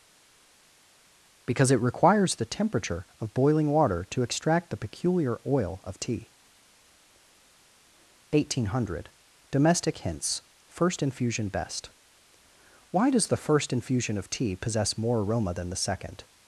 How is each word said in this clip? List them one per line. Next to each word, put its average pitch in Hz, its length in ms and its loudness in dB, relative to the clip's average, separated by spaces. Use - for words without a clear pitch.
Because 127 260 4
it 123 100 4
requires 170 560 4
the 113 80 -2
temperature 117 600 -2
of 113 140 -6
boiling 151 380 4
water 131 400 2
to 127 120 -2
extract 160 480 0
the 107 60 -6
peculiar 156 680 -2
oil 107 380 -2
of 90 180 -12
tea. 113 320 -6
Eighteen 135 340 0
hundred. 95 440 -4
Domestic 156 460 2
Hints - 440 -6
(First - 340 -2
Infusion 120 480 -2
Best). - 420 -8
Why 220 180 2
does 254 200 2
the 120 80 2
first - 360 0
infusion 120 460 -2
of - 100 -8
tea 98 280 -2
possess 110 420 -2
more 113 220 0
aroma 101 340 0
than 90 160 -6
the 95 60 -6
second? - 480 -6